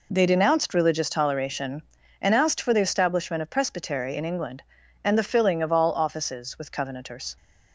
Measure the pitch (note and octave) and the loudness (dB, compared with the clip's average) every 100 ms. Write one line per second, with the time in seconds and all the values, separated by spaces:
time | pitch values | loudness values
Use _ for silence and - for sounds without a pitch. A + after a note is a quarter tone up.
0 | _ F#3 F3+ F3+ G#3 D#4 - F3+ E3 D#3+ | _ 2 4 6 4 2 0 2 2 2
1 | D3+ D#3+ D3 C#3 C3+ - C3+ C#3+ - _ | -2 0 0 0 -4 -4 -6 -8 -12 _
2 | _ _ G3 A3+ D#4 - - A3 F#3+ - | _ _ 2 4 2 0 0 2 2 2
3 | F3+ F3 - D#3+ D#3 C4+ C4+ F3 - C#3 | 2 0 -2 -4 -2 -2 -2 -6 -6 -4
4 | B2+ D3 D#3+ F3+ C3 C3 _ _ - _ | -4 -4 -4 -4 -6 -10 _ _ -20 _
5 | - G#3+ G#3+ A#3+ G#3+ E3 D#3 E3 E3 E3 | 0 0 2 2 2 2 2 2 2 2
6 | D#3 D#3 - B2 B2 - D3+ - C3+ C3 | -2 -2 -8 -8 -12 -14 -10 -6 -6 -6
7 | B2+ B2 - - _ _ _ | -12 -12 -12 -14 _ _ _